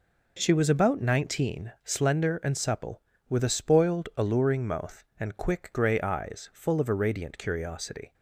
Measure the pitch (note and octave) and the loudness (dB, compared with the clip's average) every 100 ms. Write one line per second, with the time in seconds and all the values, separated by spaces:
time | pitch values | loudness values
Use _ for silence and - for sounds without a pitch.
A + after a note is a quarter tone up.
0 | _ _ _ - - D#3+ D3+ C#3+ G#3 C#4 | _ _ _ -4 2 4 4 4 4 2
1 | A#2+ B2+ - - B2 D#2 A2 - - - | 0 0 0 -2 -2 -4 -12 -14 -8 0
2 | C#3 D3+ D#3+ E3+ C#3 C#3 - A2+ - - | 0 2 0 -2 -2 -2 -2 -4 -6 -12
3 | _ _ _ B2 B2 - - D#3 E3+ E3+ | _ _ _ 0 0 -2 4 6 6 -2
4 | E3 - G#2 A#2 C3 C3+ A#2 D#2+ - - | -4 -2 0 2 2 0 -2 -4 -6 -14
5 | _ _ G#2+ - - F3+ - - A2+ A2 | _ _ -8 -4 -4 -4 -4 0 2 2
6 | G2 F2 - - - - - D#3+ B2 G2 | 0 -4 -6 -12 -16 -6 -2 0 2 2
7 | G#2 G#2 E2 - - E2+ E2 E2 - - | 2 0 -6 -8 -4 -4 -4 -8 -10 -12
8 | - _ | -14 _